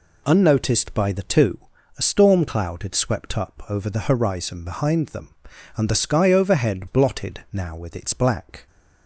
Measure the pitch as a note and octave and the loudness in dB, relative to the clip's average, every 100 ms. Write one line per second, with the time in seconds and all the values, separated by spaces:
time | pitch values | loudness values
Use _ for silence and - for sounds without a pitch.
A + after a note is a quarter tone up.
0 | _ _ - F3+ F3+ C#3 - A#2 - - | _ _ 2 4 6 4 2 -2 -2 -2
1 | G2+ F#2 - - A2+ - _ _ _ - | -2 -4 0 2 2 0 _ _ _ -6
2 | - - G3+ F#3 D3+ A2 F2+ F2 F#2 - | -2 4 6 6 2 -2 -4 -6 -6 -6
3 | - G#2 - - F#2 - - G#2 G2+ G#2+ | -4 -4 -4 -6 -6 -10 -6 -6 -4 -4
4 | - B2+ A2 F#2 - F2+ E2+ E2+ D3 E3 | 0 0 0 -2 -8 -10 -10 -4 -2 0
5 | D3 - - _ - - - - G#2+ A2 | -2 -8 -14 _ -20 -20 -12 -4 0 0
6 | - D3+ F#3 F#3 F#3+ E3+ A#2 F#2+ F#2 B2+ | 0 2 4 4 4 2 0 -4 -2 2
7 | C3+ - G2 F2+ - G2 F2 D#2+ E2+ G2 | 2 0 -10 -12 -10 -8 -6 -10 -12 -10
8 | - - B2+ G#2+ - - _ _ _ _ | -10 -2 0 -2 -8 -20 _ _ _ _